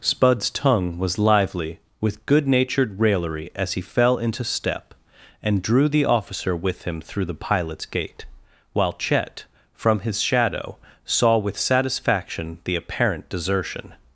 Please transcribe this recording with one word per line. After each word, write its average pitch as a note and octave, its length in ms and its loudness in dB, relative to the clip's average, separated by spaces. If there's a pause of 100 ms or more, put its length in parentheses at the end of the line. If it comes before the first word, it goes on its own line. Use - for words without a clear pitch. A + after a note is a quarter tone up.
Spud's - 460 2
tongue F#2 480 0
was F2+ 220 -2
lively F#2+ 600 2 (220)
with G#2+ 240 -2
good D3 220 4
natured B2+ 520 0
raillery E2+ 540 0
as F#2+ 200 -4
he F#2+ 80 -2
fell B2 360 2
into A#2 260 -4
step - 520 -6 (480)
and G#2 180 2
drew B2 260 4
the D3+ 180 2
officer G#2+ 500 0
with F2 300 -4
him E2 160 -4
through - 240 -4
the E2 100 -6
pilots' E2 500 -2
gate, - 400 -8 (480)
while F#2 200 2
Chet, - 520 -4 (300)
from A2 240 2
his G#2 200 -4
shadow, - 600 -2 (260)
saw A2+ 320 4
with G2+ 200 -2
satisfaction G#2+ 1040 -2
the F2+ 120 -2
apparent F2 540 -2
desertion. F#2 640 -4 (220)